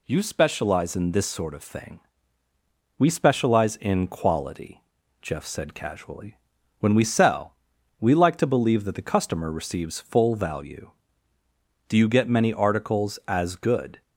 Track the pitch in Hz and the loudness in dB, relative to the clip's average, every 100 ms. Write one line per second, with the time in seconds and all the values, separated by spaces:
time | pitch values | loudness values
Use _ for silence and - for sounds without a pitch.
0 | - 151 208 - 156 - 104 90 87 98 | 0 -2 -2 0 0 2 0 0 0 -2
1 | 87 95 - - 80 76 - - - - | 0 0 -2 -6 -8 -10 -14 -14 -14 -20
2 | _ _ _ _ _ _ _ _ _ _ | _ _ _ _ _ _ _ _ _ _
3 | 143 - 151 - 135 113 110 - 104 92 | 0 4 2 2 2 2 2 -2 -2 0
4 | 90 - 98 80 71 - - - _ _ | -2 0 0 0 -4 -12 -18 -20 _ _
5 | _ _ - 78 - - 73 - 76 76 | _ _ -10 -10 -8 -10 -10 -10 -12 -12
6 | - - 101 _ _ _ _ _ 107 107 | -16 -16 -16 _ _ _ _ _ 2 4
7 | 113 - 170 71 71 _ _ _ _ _ | 2 4 4 2 -10 _ _ _ _ _
8 | 113 156 170 165 147 131 113 113 98 - | 2 6 4 4 0 2 2 0 -2 -8
9 | - 107 - 82 80 80 - 90 82 - | -2 -2 0 -4 -4 -6 -6 -6 -6 -8
10 | - 123 117 110 85 73 76 - - _ | 0 2 2 0 -4 -6 -12 -16 -20 _
11 | _ _ _ _ _ _ _ _ _ 110 | _ _ _ _ _ _ _ _ _ 2
12 | 110 123 120 120 113 104 104 104 - 104 | 4 2 2 2 2 2 2 0 -2 -4
13 | 104 - - 92 87 90 113 117 67 - | -4 -8 -4 -2 -4 -4 -2 -2 -4 -18
14 | _ | _